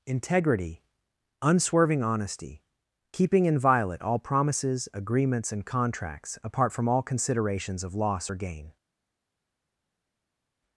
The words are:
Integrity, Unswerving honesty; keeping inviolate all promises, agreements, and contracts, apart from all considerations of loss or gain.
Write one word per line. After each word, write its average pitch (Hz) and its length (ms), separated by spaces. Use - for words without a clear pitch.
Integrity, 127 720
Unswerving 160 600
honesty; 104 600
keeping 185 340
inviolate 127 560
all 113 160
promises, 135 800
agreements, 120 560
and 104 120
contracts, 117 800
apart 120 300
from 117 160
all 127 140
considerations 104 800
of 90 100
loss 101 380
or 98 60
gain. 80 360